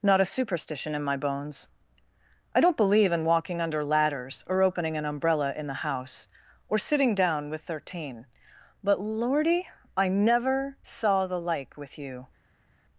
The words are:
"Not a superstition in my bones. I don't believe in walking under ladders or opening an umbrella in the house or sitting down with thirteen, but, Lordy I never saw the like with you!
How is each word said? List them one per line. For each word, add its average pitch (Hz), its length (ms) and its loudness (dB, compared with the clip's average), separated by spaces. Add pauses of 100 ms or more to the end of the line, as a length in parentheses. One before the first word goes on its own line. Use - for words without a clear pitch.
"Not 196 160 4
a 190 60 4
superstition 160 680 -4
in 147 80 -2
my 143 120 0
bones. 143 540 -4 (840)
I - 60 6
don't 339 140 4
believe 202 360 4
in 165 120 0
walking 165 380 0
under 156 240 0
ladders 147 600 0
or 185 160 2
opening 165 340 0
an 151 80 -4
umbrella 147 480 0
in 147 140 -6
the 135 100 -6
house 135 500 -6 (400)
or 208 120 0
sitting 269 340 2
down 160 380 0
with 156 100 -6
thirteen, 147 640 -8 (580)
but, 196 160 2
Lordy 269 680 0 (260)
I 190 120 2
never 240 760 2
saw 196 460 0
the 180 120 -2
like 165 380 -4
with 143 220 -12
you! 127 260 -8 (720)